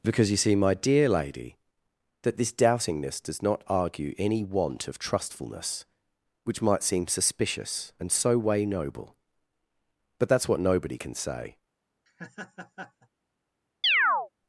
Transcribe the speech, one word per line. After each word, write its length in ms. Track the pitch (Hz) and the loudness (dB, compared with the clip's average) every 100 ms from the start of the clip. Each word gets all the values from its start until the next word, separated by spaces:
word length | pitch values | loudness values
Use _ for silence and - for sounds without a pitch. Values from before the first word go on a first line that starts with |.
Because 280 | 110 120 104 | 2 2 2
you 60 | 101 | 4
see, 180 | 107 | 2
my 180 | 101 98 | 4 2
dear 340 | 95 131 143 143 | 2 2 2 4
lady, 500 | 90 69 64 62 _ _ _ _ _ _ _ | 2 -2 -10 -14 _ _ _ _ _ _ _
that 140 | 120 110 | -4 -2
this 140 | 120 | -4
doubtingness 720 | - 120 120 - 76 69 - | 4 4 4 0 -4 -4 -8
does 220 | - 80 | -10 -2
not 200 | 101 104 - | -2 -2 0
argue 480 | 95 87 - 71 - | 0 0 -4 -8 -2
any 260 | 104 110 | 0 0
want 440 | 98 95 80 62 - | 0 0 0 -4 -10
of 100 | - | -8
trustfulness, 880 | - 101 - - 58 52 - - - _ _ _ _ _ | -2 -2 -2 -10 -10 -8 -8 -8 -14 _ _ _ _ _
which 180 | - - | -6 2
might 200 | 110 98 | 4 4
seem 260 | - 90 87 | 2 0 0
suspicious 840 | - - - - - - - - _ | 0 0 0 -2 -2 -6 -8 -10 _
and 120 | 90 | -2
so 280 | - 123 120 | 2 4 4
way 260 | 107 104 | 2 2
noble. 500 | 104 98 69 - - _ _ _ _ _ _ _ _ _ _ _ | 0 -2 -4 -8 -16 _ _ _ _ _ _ _ _ _ _ _
But 100 | 120 | 2
that's 200 | 127 - | 2 2
what 120 | 80 | 2
nobody 380 | 92 92 69 64 | 4 2 0 -8
can 180 | - | -10
say. 460 | 58 - 62 57 _ _ _ _ _ _ _ 170 - 185 - - - 180 _ _ _ _ _ _ _ _ _ - 1077 - 855 659 _ | -8 -8 -8 -10 _ _ _ _ _ _ _ -18 -16 -16 -16 -18 -16 -18 _ _ _ _ _ _ _ _ _ 0 2 2 2 -4 _